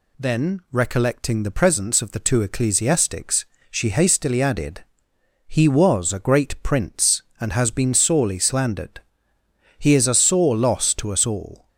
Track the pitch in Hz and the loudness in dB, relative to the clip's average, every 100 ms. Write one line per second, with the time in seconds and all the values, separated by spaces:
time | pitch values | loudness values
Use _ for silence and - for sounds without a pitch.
0 | _ - 131 117 160 190 _ 123 120 123 | _ -8 -4 -2 -2 -4 _ -2 0 2
1 | 120 - - 113 101 - 185 110 98 - | 0 -2 -4 -2 -2 2 2 2 -2 -2
2 | 107 113 - 123 101 - 117 98 110 175 | -2 -4 0 2 0 -2 0 0 0 0
3 | - 80 - - - _ _ - 113 101 | -2 -4 -6 -6 -6 _ _ -6 -2 0
4 | 180 - 147 123 135 95 71 92 - _ | 2 2 -2 0 0 -2 -6 -12 -20 _
5 | _ _ _ _ - 156 156 135 185 107 | _ _ _ _ -4 2 4 6 4 2
6 | 85 98 - 139 139 - - 143 87 - | -2 -4 2 2 0 -6 -2 -2 -2 -2
7 | - - _ _ 113 87 117 131 131 123 | 0 0 _ _ -4 -2 -2 0 0 0
8 | - 160 110 92 - 131 127 87 80 - | 2 2 0 -2 -2 -2 -2 -4 -10 -16
9 | _ _ _ _ _ _ _ _ 147 143 | _ _ _ _ _ _ _ _ 4 4
10 | 127 120 - 185 170 110 123 104 - - | 4 2 2 2 2 2 0 0 -2 -4
11 | 104 95 120 101 - - _ | -4 -2 -2 -2 -8 -18 _